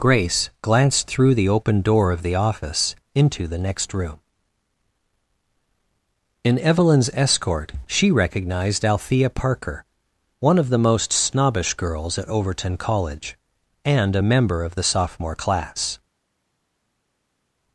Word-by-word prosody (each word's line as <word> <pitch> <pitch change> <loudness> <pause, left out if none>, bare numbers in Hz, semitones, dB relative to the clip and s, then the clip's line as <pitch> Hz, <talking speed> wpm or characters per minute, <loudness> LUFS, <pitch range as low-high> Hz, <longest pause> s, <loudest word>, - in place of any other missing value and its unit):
Grace 120 -9 +3
glanced 130 +5 +3
through 130 0 +3
the 100 -5 +1
open 105 0 +1
door 110 -3 +3
of 85 -1 -5
the 90 0 -2
office 95 -6 -1 0.2
into 140 -9 +2
the 85 0 -7
next 95 +1 -4
room. 85 -6 -6 2.2
In 120 +1 +3
Evelyn's 160 -4 +4
escort 90 - 0
she 200 - +2
recognized 95 - -1
Althea 125 +5 +1
Parker, 130 0 -5 0.5
one 150 +7 +4
of 160 -7 +1
the 125 -1 +2
most 115 -1 +2
snobbish 135 -10 +1
girls 85 -1 -5
at 95 - -6
Overton 95 -3 -4
College, 85 -10 -5 0.5
and 125 -9 +1
a 100 - +1
member 105 -6 +2
of 85 +1 -8
the 95 - -4
sophomore 85 -2 -1
class. - - -3
105 Hz, 120 wpm, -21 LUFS, 90-130 Hz, 2.2 s, Evelyn's